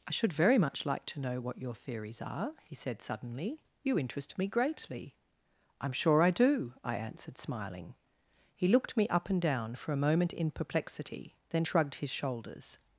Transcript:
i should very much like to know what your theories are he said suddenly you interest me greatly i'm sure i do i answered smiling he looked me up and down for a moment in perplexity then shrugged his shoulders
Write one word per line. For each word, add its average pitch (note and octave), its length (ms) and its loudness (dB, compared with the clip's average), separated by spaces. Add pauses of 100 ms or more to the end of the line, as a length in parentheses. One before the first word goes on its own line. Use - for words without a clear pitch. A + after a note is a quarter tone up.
i - 60 -4
should G3 200 2
very F#3+ 260 6
much D#3 280 2
like C#3 220 -2
to - 120 -8
know B2+ 220 -2
what B2 160 -4
your B2 180 -6
theories A2 460 -8
are F#3 320 -4 (100)
he - 100 -14
said B2 280 -6
suddenly B2+ 600 -6 (220)
you C4 140 0
interest C3+ 400 -4
me F#3+ 100 0
greatly A#3 680 -4 (680)
i'm C3 100 -2
sure D#3 300 6
i F3+ 100 8
do A#3 420 2 (100)
i A#2+ 120 -2
answered A2 420 -6
smiling F#2 580 -6 (600)
he F3+ 120 2
looked A#3 280 4
me G#3 140 4
up - 200 0
and F#3 120 2
down B2 340 0
for - 160 -6
a C#3 60 0
moment D#3+ 340 2
in D#3+ 200 -2
perplexity - 840 -6 (140)
then E3 160 2
shrugged D#3 340 2
his C#3 140 -4
shoulders - 680 -6 (200)